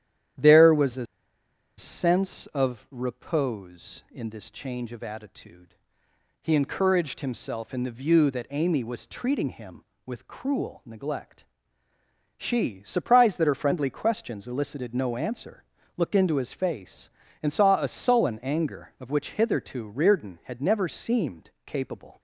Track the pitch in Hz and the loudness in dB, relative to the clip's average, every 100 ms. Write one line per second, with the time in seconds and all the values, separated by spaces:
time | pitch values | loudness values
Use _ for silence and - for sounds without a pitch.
0 | _ _ _ - 147 156 165 151 139 123 | _ _ _ 4 8 10 10 8 2 -2
1 | 120 _ _ _ _ _ _ - - - | -10 _ _ _ _ _ _ -16 -14 -2
2 | 170 180 190 - - 143 131 120 _ 127 | 2 2 2 -6 -6 0 0 0 _ -6
3 | 127 - - 160 135 107 92 90 - - | -6 -6 -2 0 0 -4 -10 -16 -18 -18
4 | _ 208 113 107 - - 135 123 117 113 | _ -8 -8 -8 -14 -12 -8 -6 -8 -8
5 | 110 107 107 - 101 90 90 _ _ _ | -8 -10 -14 -18 -20 -20 -20 _ _ _
6 | _ _ _ _ - 156 139 - 190 185 | _ _ _ _ 0 2 0 0 2 2
7 | 156 - 135 120 - 113 113 127 123 117 | -2 -8 -8 -8 -8 -8 -6 -6 -6 -6
8 | 139 165 147 123 - 143 175 156 113 123 | 2 4 4 0 -6 -2 0 0 -2 -8
9 | - - 247 269 143 - 101 87 _ _ | -10 -4 -2 0 -2 -6 -14 -16 _ _
10 | - 120 - - 269 262 110 85 - 110 | -10 -10 -12 -10 -4 -2 -4 -8 -16 -10
11 | 135 131 - - _ _ _ _ _ _ | -6 -6 -8 -20 _ _ _ _ _ _
12 | _ _ _ _ - 240 156 95 - 175 | _ _ _ _ -2 0 0 -4 -6 -6
13 | - 247 240 175 151 139 143 160 139 - | 4 6 6 4 0 2 0 0 -2 -2
14 | 220 214 - 107 107 127 143 143 123 120 | -2 -2 -8 -10 -6 -4 -4 -6 -4 -2
15 | 131 120 143 123 - - _ _ _ - | -2 -2 -4 -6 -12 -18 _ _ _ -2
16 | 170 202 185 147 123 - 185 120 90 - | 2 2 2 2 -2 -2 -4 -4 -10 -18
17 | - _ _ _ 147 - 196 185 147 - | -20 _ _ _ -4 4 4 4 0 -2
18 | - 247 147 110 131 156 156 95 76 _ | 2 4 2 -2 -4 -2 -2 -6 -16 _
19 | 120 143 - - 220 160 - 127 107 110 | -4 -4 -4 -2 0 0 -2 -8 -8 2
20 | 175 190 104 85 - 120 151 214 180 - | 2 2 -2 -12 -12 -4 0 0 -2 -6
21 | - 240 147 123 - _ - 143 131 107 | -2 0 0 -6 -18 _ -8 -6 -6 -8
22 | - - | -14 -20